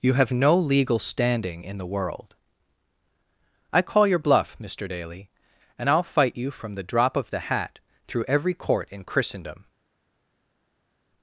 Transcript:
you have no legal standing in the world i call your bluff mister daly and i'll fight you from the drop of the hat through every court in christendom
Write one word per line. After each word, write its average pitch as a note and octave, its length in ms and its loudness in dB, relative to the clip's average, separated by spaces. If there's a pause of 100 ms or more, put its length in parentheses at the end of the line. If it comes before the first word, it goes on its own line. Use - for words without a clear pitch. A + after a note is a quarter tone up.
you B2+ 100 4
have B2+ 180 2
no C3+ 260 4
legal C#3 400 2
standing A2 640 -2
in G2+ 140 -8
the F#2+ 80 -6
world F#2+ 500 -6 (1400)
i F3 120 2
call G#3 240 4
your F3+ 120 2
bluff C#3 400 2
mister G#2 280 -8
daly F2 420 -8 (500)
and B2 120 -2
i'll D#3+ 140 4
fight C3+ 340 2
you B2 140 -4
from G#2 240 -12
the F#2+ 80 -6
drop A#2+ 340 0
of B2 140 -4
the F2+ 100 -4
hat - 380 -4 (280)
through A#2+ 200 -4
every D3 260 0
court A2 380 -2
in G2 120 -12
christendom F2+ 600 -6 (1600)